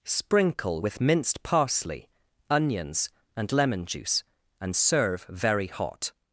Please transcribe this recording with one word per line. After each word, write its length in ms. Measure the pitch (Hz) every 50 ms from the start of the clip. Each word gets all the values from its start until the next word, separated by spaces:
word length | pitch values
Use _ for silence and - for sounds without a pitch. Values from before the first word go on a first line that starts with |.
| _
Sprinkle 760 | - - - - _ 208 208 190 175 - - - 95 82
with 240 | 80 92 104 - -
minced 420 | 123 139 165 170 - - - -
parsley, 640 | _ - 180 160 143 127 - - - 165 - - - _ _ _ _ _ _ _ _ _
onions, 580 | 147 151 156 147 120 90 78 71 78 - - - _ _ _ _ _
and 160 | 117 107 101
lemon 340 | 131 143 139 135 107 92 85
juice, 380 | - - - - - - - - _ _ _ _ _ _ _
and 160 | 95 92 90
serve 500 | - - - 170 151 120 98 90 90 - -
very 380 | 92 90 117 113 107 104 95
hot. 460 | 92 - - 98 - - _ - - _ _ _ _